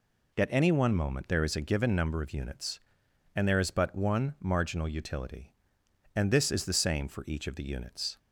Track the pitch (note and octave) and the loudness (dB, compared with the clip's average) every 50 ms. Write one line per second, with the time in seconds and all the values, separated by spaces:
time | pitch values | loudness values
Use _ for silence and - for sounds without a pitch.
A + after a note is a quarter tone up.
0 | _ _ _ _ _ _ _ - G2 - - C3 D#3 F3+ E3 C#3+ B2+ A#2+ G#2+ F2 | _ _ _ _ _ _ _ -2 0 2 2 4 4 4 4 4 4 4 4 2
1 | D2+ C#2 C2 C2 - - F2+ D#2+ D#2 D#2 - D#2+ D2 - G2+ G#2 A#2+ B2 G2+ F2 | 2 0 -2 -4 -2 0 2 2 2 2 0 -4 0 0 0 2 2 2 2 2
2 | E2 D#2+ D#2 D#2+ D2+ D2 - D2 C2 B1+ - - - - - - _ _ _ _ | 2 0 0 -2 -4 -4 -4 -6 -6 -6 -8 -10 -10 -10 -10 -10 _ _ _ _
3 | _ _ _ _ _ _ _ G#2 G2+ G2 G2 F#2+ F#2 - - F#2 F2+ - - F#2+ | _ _ _ _ _ _ _ 0 2 4 4 4 2 2 2 0 0 0 0 -2
4 | G2 G#2 G#2 A2+ C3 C#3+ C#3+ _ - F#2 F#2 F2 F2 E2 - E2+ D#2+ D#2+ D2+ D#2 | 0 0 0 0 0 -2 -6 _ -2 0 2 2 0 0 -2 -4 -4 -2 -4 -6
5 | D2 - - C#2 C2 B1+ - - C#2 - _ _ _ _ _ _ _ _ _ _ | -6 -6 -6 -6 -6 -8 -10 -14 -16 -18 _ _ _ _ _ _ _ _ _ _
6 | _ - _ G#2+ G2+ G2 A#2 D3 D3 - - F#2+ - - F2+ - - F2+ D#2+ D2 | _ -6 _ 0 2 4 4 4 4 2 -2 -2 -2 0 -2 0 2 2 0 0
7 | C#2 C#2 - - - - D#2 D2 - - - - C#2+ C#2 C#2 B1+ B1 B1+ _ - | -2 -4 -8 -10 -6 -6 -6 -4 -4 -6 -8 -8 -6 -6 -6 -6 -8 -10 _ -8
8 | - - - _ _ _ | -8 -8 -8 _ _ _